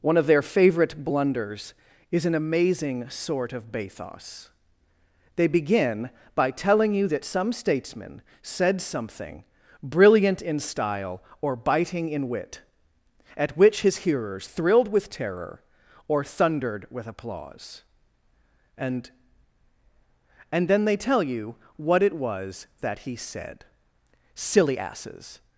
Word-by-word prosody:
One 160 +2 +3
of 165 - +5
their 155 -3 +7
favourite 160 -1 +3
blunders 120 -8 -3 0.4
is 175 0 0
an 170 -2 +1
amazing 155 -5 0
sort 130 -2 -4
of 115 -3 -11
bathos. 100 -5 -11 0.9
They 170 - +3
begin 155 - +1 0.3
by 130 - +2
telling 205 +9 +3
you 200 0 +1
that 155 - -3
some 195 +6 -1
statesman 245 - -4 0.2
said 185 0 0
something 115 - -8 0.4
brilliant 195 +6 +6
in 155 -3 -3
style 100 -9 -5 0.2
or 145 -3 -2
biting 165 +7 -1
in 145 -3 -4
wit, 120 - -8 0.8
at 145 -1 -2
which 205 +5 +6
his 195 -1 +2
hearers 120 - -3
thrilled 215 +7 +3
with 205 -1 0
terror 90 -4 -9 0.4
or 145 -2 0
thundered 130 - -1
with 125 -2 -10
applause. 115 - -13 0.9
And 125 -2 -6 1.4
And 170 +2 +1
then 200 +2 +4
they 210 -1 +2
tell 235 +2 +1
you 115 -5 -7 0.2
what 175 +4 +2
it 200 -3 +3
was 100 - -7
that - - -5
he 125 -3 -9
said. - - -11 0.7
Silly - - +2
asses! - - -11
155 Hz, 125 wpm, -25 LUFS, 125-185 Hz, 1.4 s, their